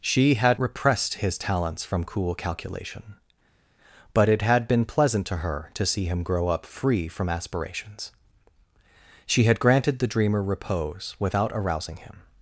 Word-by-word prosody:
She 135 +2 +4
had 125 0 +4
repressed 130 -1 +1
his 95 -4 -2
talents 85 -4 -3
from 90 -3 -3
cool 90 -3 -3
calculation, 105 +5 -8 1.0
but 110 -1 +5
it 110 -1 +4
had 120 +1 +4
been 120 -1 +3
pleasant 115 - +1
to 95 - -4
her 80 -1 -6
to 105 - -2
see 95 0 0
him 85 0 -3
grow 90 0 -1
up 85 +1 -2
free 115 -11 -1
from 85 +2 -5
aspirations. 90 +5 -6 1.2
She 120 - +4
had 115 +1 +4
granted 130 +1 +4
the 125 - +1
dreamer 105 -3 +1
repose 95 -2 -4
without 100 +2 0
arousing 95 -7 -3
him. - - -20
100 Hz, 155 wpm, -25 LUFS, 90-115 Hz, 1.2 s, but